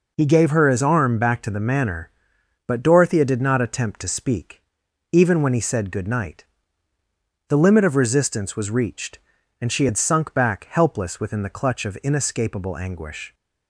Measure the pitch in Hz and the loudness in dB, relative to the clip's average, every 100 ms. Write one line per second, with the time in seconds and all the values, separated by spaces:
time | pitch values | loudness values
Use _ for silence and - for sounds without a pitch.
0 | _ - 147 160 165 156 147 123 139 165 | _ -2 2 4 4 4 4 2 2 2
1 | 131 113 120 120 - 101 110 139 117 82 | 2 2 0 -2 -4 -4 -2 -2 -2 -6
2 | - _ _ _ _ _ - 123 156 175 | -12 _ _ _ _ _ -6 -2 4 4
3 | 175 170 131 127 135 131 120 - 113 - | 6 2 0 0 0 0 0 -2 -6 -6
4 | 101 - - 101 - - _ _ _ _ | -10 -6 -4 -4 -6 -20 _ _ _ _
5 | _ 170 175 170 139 123 - 123 98 101 | _ 4 4 4 2 0 -2 -4 -4 -6
6 | 92 123 85 - _ _ _ _ _ _ | -4 -4 -6 -12 _ _ _ _ _ _
7 | _ _ _ _ _ 147 180 214 190 135 | _ _ _ _ _ 4 6 6 4 2
8 | 120 139 - 113 98 - 101 117 110 - | 2 2 0 -6 -8 -6 -4 -2 -2 -6
9 | - - _ _ _ _ 120 - 135 107 | -16 -16 _ _ _ _ -6 0 0 0
10 | - 160 156 - 120 98 - - 165 - | -2 -2 -2 -2 -2 -2 -6 0 0 0
11 | 87 - 107 107 98 - 135 120 107 95 | -8 -6 -6 -4 -6 -4 -4 -4 -8 -6
12 | 139 143 - - 113 101 92 78 92 87 | -4 -2 -4 -4 -4 -4 -8 -8 -10 -10
13 | 78 - - _ _ _ | -12 -12 -16 _ _ _